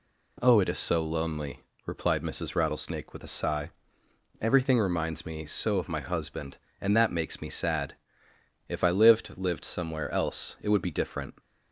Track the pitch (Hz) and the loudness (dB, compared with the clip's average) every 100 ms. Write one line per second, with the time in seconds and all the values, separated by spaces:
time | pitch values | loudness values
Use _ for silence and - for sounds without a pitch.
0 | _ _ _ - 123 113 92 78 - 85 | _ _ _ 0 4 6 4 0 2 2
1 | 80 80 82 78 71 69 _ _ - - | 2 0 0 -2 -4 -8 _ _ -10 -2
2 | 87 80 80 - 82 87 80 76 - 80 | 0 0 -2 -4 -2 0 0 -2 -4 -6
3 | - 90 85 - 80 76 76 _ _ _ | -8 -10 -2 0 0 -2 -6 _ _ _
4 | _ _ _ - 113 131 131 123 98 85 | _ _ _ -6 2 2 4 2 2 0
5 | 82 82 85 80 76 - 110 101 85 80 | -2 -4 -6 -6 -2 -2 0 0 -2 -6
6 | 76 87 78 80 73 - _ _ 98 107 | -2 -2 -2 -8 -10 -12 _ _ 2 2
7 | 113 85 80 - 76 - 85 80 71 - | 2 0 -2 -4 -2 -2 0 -2 -4 -10
8 | _ _ _ _ _ _ - - 87 95 | _ _ _ _ _ _ -8 0 0 6
9 | 110 110 - - 92 82 - - 82 78 | 6 6 0 -4 -2 -2 -2 -2 -4 -4
10 | 73 92 78 - - - 104 104 87 78 | -2 0 0 0 -2 -2 0 2 2 -2
11 | 80 71 67 - _ _ _ | -2 -4 -8 -12 _ _ _